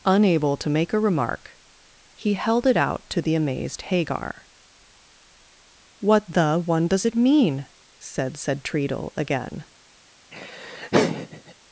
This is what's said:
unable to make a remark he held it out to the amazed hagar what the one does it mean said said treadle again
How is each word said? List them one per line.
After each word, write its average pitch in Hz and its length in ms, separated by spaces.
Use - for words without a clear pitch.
unable 175 520
to - 120
make 156 240
a 214 60
remark 175 600
he 208 200
held 226 320
it 254 120
out 143 320
to - 120
the 156 140
amazed 135 480
hagar - 640
what 208 320
the 160 320
one 165 240
does 190 180
it 233 120
mean 233 500
said 139 400
said 139 260
treadle 139 520
again 139 500